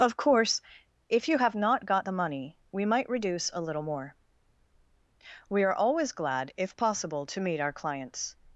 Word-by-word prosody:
Of 240 -1 +3
course, 230 -7 +5 0.5
if 230 +4 +3
you 320 -1 +5
have 240 -5 +4
not 215 +3 +2
got 195 -1 +1
the 190 - -4
money, 160 -6 -4
we 195 +2 -2
might 230 +4 +2
reduce 195 -9 -1
a 175 - -5
little 160 -2 -4
more. 145 -2 -6 1.3
We 200 0 +3
are 190 -1 +4
always 265 - +2
glad, 135 - -3
if 190 0 -4
possible, 180 -10 -1
to 195 +7 -6
meet 175 -4 -1
our 145 0 -1
clients. 140 -3 -6
190 Hz, 175 wpm, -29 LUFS, 150-225 Hz, 1.3 s, course